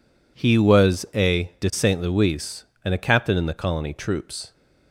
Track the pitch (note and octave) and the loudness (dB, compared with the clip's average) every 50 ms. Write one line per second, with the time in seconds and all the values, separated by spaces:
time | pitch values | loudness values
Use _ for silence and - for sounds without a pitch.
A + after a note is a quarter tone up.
0 | _ _ _ _ _ _ _ - - A#2+ A2+ A2+ G#2+ G2+ G2+ G2+ G2 F#2+ F#2 F2 | _ _ _ _ _ _ _ -2 0 2 2 4 6 6 6 6 6 4 2 -2
1 | - - - G#2+ F#2+ F#2 F2 F2 F2 F2+ _ _ - F#2+ - - - G#2 F#2+ E2+ | -8 -8 -2 0 0 2 0 0 -2 -6 _ _ -4 -4 -2 0 0 0 0 0
2 | F2 F2 F2+ G2+ G#2+ F#2 D#2 D2 - - - - _ _ _ _ _ F#2+ F#2 F2+ | -2 -2 0 0 0 0 0 -4 -8 -12 -14 -16 _ _ _ _ _ -4 -4 -4
3 | - - A#2 A#2 - - G2 F2+ E2+ D#2+ D#2 - - F#2 E2 D#2+ D#2 D2 D2+ - | 0 0 0 0 2 0 -2 -2 -2 -4 -6 -6 -6 -4 -4 -4 -6 -8 -10 -10
4 | - - F#2+ D#2 - _ - - - - _ _ _ _ _ _ _ _ | -6 -6 -6 -6 -8 _ -16 -16 -16 -18 _ _ _ _ _ _ _ _